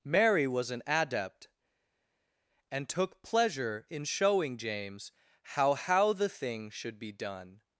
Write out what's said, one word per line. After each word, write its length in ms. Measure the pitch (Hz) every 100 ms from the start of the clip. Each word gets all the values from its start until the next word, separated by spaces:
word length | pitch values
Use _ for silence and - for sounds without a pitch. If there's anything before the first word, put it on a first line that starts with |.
Mary 440 | 139 170 226 190 135
was 240 | 123 120
an 100 | 120 -
adept, 600 | 156 151 120 95 _ - _ _ _ _ _ _ _ _ _ _ _ _
and 200 | 135 139
took 340 | - 185 -
pleasure 640 | - 226 226 135 117 107 -
in 140 | 156
showing 540 | 147 - 196 202 147 120
James 560 | 113 104 101 98 - _ _ _
how 340 | - - 139
how 360 | 139 - 185 208
the 180 | 196 196
thing 440 | - 127 113 107
should 260 | - 120 107
be 140 | 113
done. 500 | 104 104 95 92 95 _